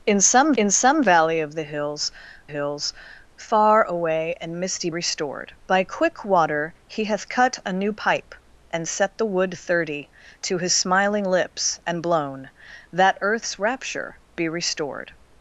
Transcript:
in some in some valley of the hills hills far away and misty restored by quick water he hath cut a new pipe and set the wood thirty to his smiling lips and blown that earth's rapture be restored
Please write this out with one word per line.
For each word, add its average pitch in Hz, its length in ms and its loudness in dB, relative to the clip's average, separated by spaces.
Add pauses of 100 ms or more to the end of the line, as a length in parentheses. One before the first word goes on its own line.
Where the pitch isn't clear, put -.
in 202 160 2
some 262 360 6
in 214 160 2
some 254 360 4
valley 165 380 4
of 151 120 -6
the 156 160 -6
hills 147 400 -6 (420)
hills 147 400 -6 (460)
far 214 480 4
away 165 560 -2
and 170 180 -8
misty 185 320 -4
restored - 640 -6 (120)
by 190 160 2
quick - 420 -4
water 160 500 2 (120)
he - 180 -6
hath 202 220 -4
cut 254 380 0
a 202 80 -4
new 196 220 -2
pipe - 400 -4 (360)
and 165 160 -4
set - 300 -2
the 226 80 -2
wood 185 320 0
thirty 156 540 -4 (320)
to 185 160 -2
his 175 180 0
smiling 202 480 2
lips - 600 -2
and 170 160 -4
blown 143 480 -2 (420)
that 185 300 4
earth's 214 360 -4
rapture - 600 -6 (160)
be 170 160 -2
restored 151 640 -6 (260)